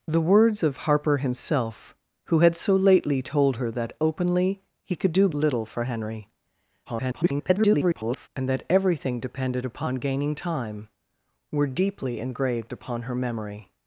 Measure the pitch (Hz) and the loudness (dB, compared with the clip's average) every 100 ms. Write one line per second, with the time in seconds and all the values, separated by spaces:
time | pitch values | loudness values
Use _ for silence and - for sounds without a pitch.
0 | - 165 160 208 226 208 151 135 - 147 | -2 -2 4 4 4 2 -2 -2 0 2
1 | 156 143 135 123 - 143 113 - - _ | 2 0 0 -4 -2 -2 -2 -8 -20 _
2 | _ _ - 160 170 170 - 190 190 190 | _ _ 0 4 4 4 0 4 6 4
3 | - 139 131 143 139 120 120 113 117 - | 4 -2 0 2 2 2 -4 -2 -6 -2
4 | 160 156 180 175 185 196 _ _ _ 170 | -2 0 0 2 0 -2 _ _ _ -2
5 | 180 165 196 147 151 123 110 - 123 113 | 2 4 2 2 0 0 -4 -4 -4 -2
6 | 107 110 101 _ _ _ _ _ - 117 | -4 -8 -12 _ _ _ _ _ -8 -4
7 | 127 - - 143 - 185 208 214 185 - | -4 0 0 0 0 2 4 4 0 -2
8 | 110 131 - - 131 131 - 190 190 160 | -4 -6 -8 -6 -2 -2 0 0 2 -2
9 | 135 123 123 - 131 127 120 - 143 127 | -2 -4 -6 -4 -4 -4 -6 -6 -6 -4
10 | 135 135 147 147 175 156 113 107 104 _ | -4 -2 -4 -4 -4 -4 -6 -8 -14 _
11 | _ _ _ _ _ 147 143 131 196 196 | _ _ _ _ _ -2 -2 0 -2 -2
12 | 131 117 127 120 135 120 110 120 - 120 | -6 -4 -6 -2 -2 -2 -4 -10 -6 -6
13 | 117 123 123 117 104 104 - _ | -4 -4 -2 -4 -6 -10 -16 _